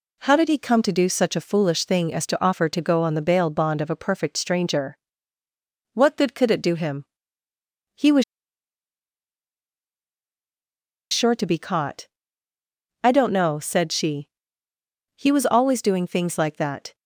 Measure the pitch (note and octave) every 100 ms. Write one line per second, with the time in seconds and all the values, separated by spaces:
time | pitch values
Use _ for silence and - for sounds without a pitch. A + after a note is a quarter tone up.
0 | _ _ - C#4+ D#4+ D4 - A#3 A3 F3+
1 | F3+ - F3 E3 - G3+ G3 D#3+ - F3+
2 | E3 E3 - E3 F#3 F#3 E3 F3 D#3 E3+
3 | E3 D#3 D#3 F3+ E3 D3+ D#3 D3+ D3+ D#3+
4 | - F#3+ D3+ - - F3+ F3 D3+ C3+ -
5 | _ _ _ _ _ _ _ _ _ G#3+
6 | D4 - C#4+ - A#3+ G3+ F3 E3+ E3 C#3
7 | - _ _ _ _ _ _ _ _ _
8 | D4 C#4+ A3+ _ _ _ _ _ _ _
9 | _ _ _ _ _ _ _ _ _ _
10 | _ _ _ _ _ _ _ _ _ _
11 | _ - A#3 A#3 F3+ E3 - F3+ C#3+ -
12 | - _ _ _ _ _ _ _ _ _
13 | A#3+ C4+ B3 F#3+ E3+ D3+ - F#3 E3 -
14 | E3 C#3+ D3 _ _ _ _ _ _ _
15 | _ _ C#4 C#4+ A#3+ A3+ C4+ B3+ G#3 F#3
16 | F3+ F3+ F3 - D#3 - D3 C#3 - _